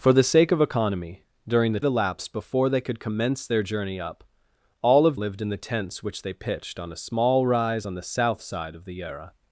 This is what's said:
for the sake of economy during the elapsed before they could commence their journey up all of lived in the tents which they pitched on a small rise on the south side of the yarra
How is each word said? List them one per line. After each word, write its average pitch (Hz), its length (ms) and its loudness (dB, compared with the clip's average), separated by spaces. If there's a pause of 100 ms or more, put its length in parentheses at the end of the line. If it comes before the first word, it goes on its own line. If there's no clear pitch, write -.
for 131 120 6
the 131 100 8
sake 165 280 4
of 160 100 2
economy 101 600 -2 (260)
during 117 260 2
the 104 120 -2
elapsed 110 480 -2
before 131 380 0
they 131 100 2
could 123 180 -6
commence 117 480 -2
their 110 160 2
journey 98 380 -4
up 85 240 -10 (560)
all 139 240 6
of 147 140 4
lived 101 240 -4
in 107 80 -2
the 101 80 -2
tents 101 480 -6
which 101 180 -6
they 95 100 -6
pitched - 460 -8
on 87 140 -8
a 82 40 -12
small 127 480 2
rise 113 400 0
on 98 120 -6
the 87 80 -8
south 120 400 -2
side 82 320 -8
of 90 100 -18
the 92 80 -12
yarra 80 400 -10 (180)